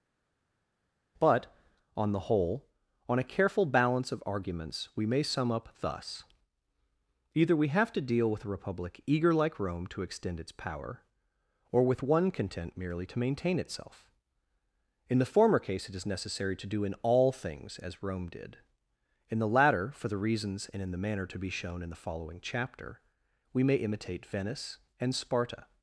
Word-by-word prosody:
But, - - +5 0.4
on 105 -1 +1
the 100 -2 -3
whole, - - +1 0.4
on 120 +1 +3
a 130 0 -3
careful 195 +1 +4
balance 125 -1 +4
of - - -5
arguments 95 -6 -5
we 110 - 0
may 130 +6 +3
sum 135 -4 +1
up 115 0 -4
thus: - - -6 1.1
Either 165 +2 +6
we 150 0 +3
have 215 +9 +3
to - - +1
deal 120 -3 +2
with 110 0 -4
a - - -8
republic 95 -3 -7
eager 160 +4 +5
like 155 0 +2
Rome 90 -3 -4
to 100 - -7
extend 90 -1 -6
its 80 - -12
power, - - -9 0.7
or 125 +1 +6
with 125 0 +2
one 160 +7 +4
content 95 - -6
merely 90 0 -6
to 120 - -7
maintain 145 +8 0
itself; - - -9 1.0
in 125 - +4
the 130 -1 +2
former 215 0 +8
case 95 -1 -5
it 100 - -13
is 95 - -7
necessary 95 -1 -3
to - - -10
do 105 +1 -2
in 100 - -2
all 125 +3 +6
things 110 - -10
as - - -11
Rome 95 -3 -5
did; - - -14 0.7
in 110 - -1
the 110 -1 +2
latter, 135 +4 +6
for 130 -4 -6
the 105 -2 -3
reasons 105 -1 -2
and 100 - -5
in 95 - -6
the 90 - -6
manner 95 -1 -3
to 90 - -10
be 95 0 -5
shown 90 -2 -5
in 85 - -9
the 80 - -15
following 80 +1 -8
Chapter, - - -6 0.5
we 130 - +2
may 135 +1 +6
imitate 105 -6 -4
Venice 105 +6 -6 0.2
and 125 +1 0
Sparta. 120 -1 -1
110 Hz, 175 wpm, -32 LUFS, 95-130 Hz, 1.1 s, former